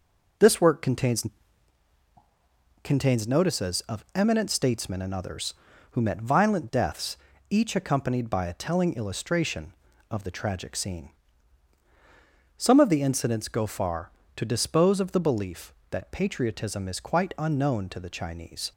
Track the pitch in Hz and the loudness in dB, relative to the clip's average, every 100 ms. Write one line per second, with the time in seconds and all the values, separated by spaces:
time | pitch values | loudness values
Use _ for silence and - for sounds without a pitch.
0 | _ _ _ _ 214 - 170 147 - 120 | _ _ _ _ 6 8 4 4 -2 0
1 | 127 117 113 _ _ _ _ _ _ _ | 0 0 -4 _ _ _ _ _ _ _
2 | _ _ _ _ _ _ _ _ - 139 | _ _ _ _ _ _ _ _ 0 2
3 | 135 120 107 139 180 - 92 90 - 110 | 4 2 2 2 2 0 -4 -4 -6 -10
4 | _ 185 220 220 190 - 131 113 - 95 | _ 0 2 2 0 0 0 0 -4 -6
5 | 95 95 92 82 - - _ - _ 127 | -4 -6 -6 -8 -10 -10 _ -20 _ -2
6 | 113 87 113 147 214 202 123 127 90 - | 0 -2 2 4 4 0 -2 0 0 -4
7 | - - _ _ _ 208 226 196 - 139 | -10 -10 _ _ _ 0 0 -4 0 -2
8 | 127 123 117 95 87 - - 180 175 120 | 0 -2 -2 -2 -2 -6 -2 0 0 0
9 | 101 92 - 170 160 - 78 - _ _ | -6 -6 -2 -2 0 -4 -10 -18 _ _
10 | _ 107 92 - 110 92 - - 101 87 | _ -6 -6 -4 -4 -4 -6 -8 -6 -8
11 | 78 _ _ _ _ _ _ _ _ _ | -12 _ _ _ _ _ _ _ _ _
12 | _ - _ _ _ _ - 269 262 151 | _ -20 _ _ _ _ 6 6 8 4
13 | 139 127 127 113 - 120 107 - 92 82 | 2 0 0 -2 -2 -2 -2 -2 -2 -2
14 | 87 _ _ - 113 117 - 160 180 196 | -8 _ _ -8 -4 -2 0 2 4 2
15 | 185 185 160 113 95 85 - _ _ 95 | 0 0 0 0 -4 -8 -16 _ _ -10
16 | - - 196 - 117 - 110 101 92 92 | -8 -4 -4 -2 -4 -2 -6 -6 -6 -8
17 | - 165 190 - 156 143 143 117 92 92 | -2 -2 0 -4 -2 0 0 0 -4 -10
18 | 87 - 85 85 82 78 - | -10 -8 -8 -8 -12 -10 -10